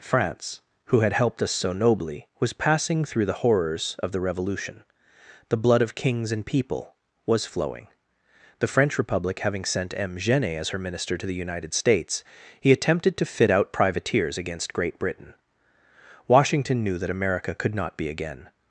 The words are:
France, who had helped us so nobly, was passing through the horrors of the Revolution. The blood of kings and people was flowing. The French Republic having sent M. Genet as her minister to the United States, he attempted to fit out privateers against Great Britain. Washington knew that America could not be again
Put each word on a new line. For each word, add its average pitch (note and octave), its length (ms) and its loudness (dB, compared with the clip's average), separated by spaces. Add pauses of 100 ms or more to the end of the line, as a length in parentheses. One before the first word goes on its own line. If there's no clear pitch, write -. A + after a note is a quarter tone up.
France, - 600 -2 (240)
who A#2+ 160 4
had G#2 120 4
helped A2 300 0
us F#2+ 80 -2
so F2+ 220 -4
nobly, F#2 540 0 (120)
was A#2+ 140 0
passing D#3 520 0
through G#2+ 220 0
the F#2 140 -4
horrors F2 600 0
of F#2 100 -4
the F#2+ 80 -2
Revolution. F#2 640 -4 (680)
The A#2 80 2
blood A#2+ 260 4
of A2 120 -2
kings A#2 360 -2
and A2 140 -4
people G2 500 -4 (300)
was A2+ 200 2
flowing. B1+ 420 -6 (720)
The A#2 80 2
French C#3+ 300 2
Republic F#2 420 -2
having G2 260 -2
sent F#2 320 -4
M. F#2 200 -4
Genet G2 420 0
as - 100 -6
her G2 100 -6
minister F2+ 380 -6
to G2 100 -6
the F#2 80 -4
United F2 380 -8
States, - 500 0 (360)
he C3+ 120 4
attempted E3 460 2
to E3+ 80 0
fit A2 260 4
out G2 220 2
privateers F2+ 640 0
against E2+ 360 -8
Great F2 260 -4
Britain. - 340 -6 (920)
Washington C3 560 4
knew F#2+ 140 0
that F2 120 -4
America F#2 440 -2
could G#2 220 -2
not F#2 220 -6
be D#2 120 -4
again D#2 420 -10 (180)